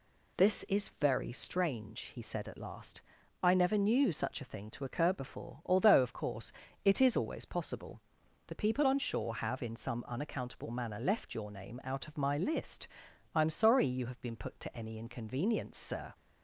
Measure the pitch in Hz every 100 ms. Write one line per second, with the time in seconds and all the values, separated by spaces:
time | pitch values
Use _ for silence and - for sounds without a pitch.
0 | _ _ _ - 202 - - 202 - -
1 | 143 123 117 120 - 185 175 117 107 107
2 | - - - 107 104 - 107 104 - -
3 | - - _ _ 180 185 180 208 202 247
4 | 269 156 139 - 139 101 107 - 131 -
5 | 170 190 131 107 110 127 - 185 214 156
6 | 123 - 139 117 - - - - 196 196
7 | 262 160 113 127 - - - 123 87 110
8 | _ _ _ _ - - 214 220 269 269
9 | - 120 107 110 113 127 117 113 - 117
10 | 123 120 147 143 123 - 113 120 117 104
11 | 127 226 - - 104 98 101 120 131 135
12 | - 147 139 147 214 320 - - - -
13 | - - _ 156 156 - 220 269 143 127
14 | 120 127 120 113 127 - - - 110 110
15 | 113 - 110 131 202 202 101 - - 90
16 | 71 - _ _